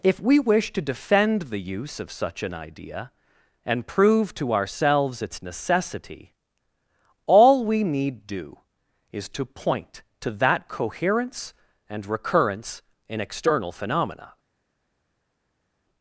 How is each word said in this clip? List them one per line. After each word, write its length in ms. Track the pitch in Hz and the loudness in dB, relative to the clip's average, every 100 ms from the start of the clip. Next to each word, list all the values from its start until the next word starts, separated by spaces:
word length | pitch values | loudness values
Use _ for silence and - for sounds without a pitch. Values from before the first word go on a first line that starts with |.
If 160 | 190 180 | 2 2
we 200 | 202 285 | 4 4
wish 340 | 233 214 - | 6 2 2
to 80 | - | -4
defend 600 | 143 123 - 202 214 214 | -4 -6 2 2 4 0
the 160 | 143 104 | -2 -6
use 400 | 90 95 147 - | -6 -6 -8 -10
of 120 | 90 | -12
such 300 | - 98 - | -6 -6 -4
an 120 | 98 | -8
idea 580 | 85 80 82 82 82 131 _ _ _ _ _ | -6 -10 -14 -12 -10 -12 _ _ _ _ _
and 240 | - 120 - | -2 -2 -2
prove 460 | - 208 220 208 | 2 4 4 0
to 160 | - 127 | -4 0
ourselves 720 | 107 95 - 147 147 139 120 | 0 0 0 2 4 0 -4
its 220 | 104 - | -8 -8
necessity, 920 | 90 - - 180 - 95 - 76 - _ _ _ _ _ _ _ _ _ - | -12 -10 -2 0 0 -12 -12 -18 -18 _ _ _ _ _ _ _ _ _ 6
all 380 | 190 247 269 | 8 8 6
we 180 | 220 220 | 2 0
need 420 | 196 143 139 117 | 0 0 -2 -4
do 320 | 101 98 73 - _ _ _ _ _ | -8 -8 -8 -16 _ _ _ _ _
is 180 | 104 - | -10 -8
to 160 | - | -8
point 560 | 131 - 180 127 - - _ _ | -8 -4 -2 -2 -6 -20 _ _
to 120 | 123 | -8
that 360 | 104 127 170 - | 2 2 2 -4
coherence 840 | - 117 - 175 220 247 - - _ _ _ _ | -6 -6 -2 -2 0 -4 -10 -16 _ _ _ _
and 160 | 104 | -10
recurrence 760 | 101 107 - 175 120 101 - - _ _ _ | -4 -4 2 2 2 -2 -10 -16 _ _ _
in 140 | 110 | -8
external 500 | 101 - 160 147 87 | -6 -2 0 0 -2
phenomena. 600 | - 101 156 123 - - _ _ _ _ _ _ _ _ _ _ _ _ _ _ _ _ _ | -6 -4 -2 -2 -6 -18 _ _ _ _ _ _ _ _ _ _ _ _ _ _ _ _ _